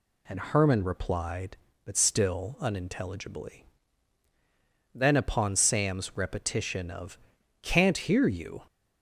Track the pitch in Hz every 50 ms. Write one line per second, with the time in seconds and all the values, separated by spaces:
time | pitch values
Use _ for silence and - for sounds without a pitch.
0 | _ _ _ _ _ - 104 92 - - - 147 156 151 127 107 90 92 87 -
1 | - - 90 85 82 85 87 90 92 95 - _ _ _ _ _ _ - 101 -
2 | - - - 113 104 92 87 92 92 101 139 - 156 117 101 92 90 92 - -
3 | 95 90 98 - - - 98 - - - - - _ _ _ _ _ _ _ _
4 | _ _ _ _ _ _ _ _ _ _ _ _ _ _ _ _ _ _ _ 117
5 | 127 143 147 139 110 - - 117 104 101 98 - - - - 104 101 95 92 95
6 | 92 - - - 92 - - 107 _ - - 117 - - - 95 90 85 85 90
7 | 90 87 - - - _ _ _ _ _ _ _ - - - 170 185 190 170 -
8 | - - 185 254 277 160 98 85 82 - - - - _ _ _ _ _ _ _